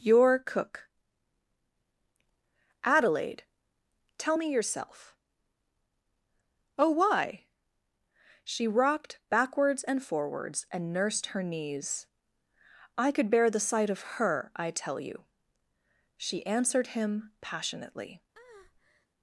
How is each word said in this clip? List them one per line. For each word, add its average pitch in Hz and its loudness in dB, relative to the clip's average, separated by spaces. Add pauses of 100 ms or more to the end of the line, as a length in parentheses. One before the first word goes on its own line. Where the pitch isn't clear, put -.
"Your 247 6
cook! - -6 (1900)
Adelaide, 226 2 (720)
tell 311 0
me 320 0
yourself. - -4 (1600)
Oh, 302 6
why?" 302 0 (960)
She - -4
rocked 269 0
backwards 262 2
and 269 -2
forwards 147 -6
and 170 -4
nursed 208 -2
her 190 -4
knees. 151 -6 (880)
"I 269 2
could 277 2
bear 233 6
the 214 -2
sight 214 0
of 190 -4 (180)
her, 170 0
I 170 -6
tell 156 -6
you!" - -10 (920)
she - -8
answered 247 0
him 214 -4
passionately. - -10 (1000)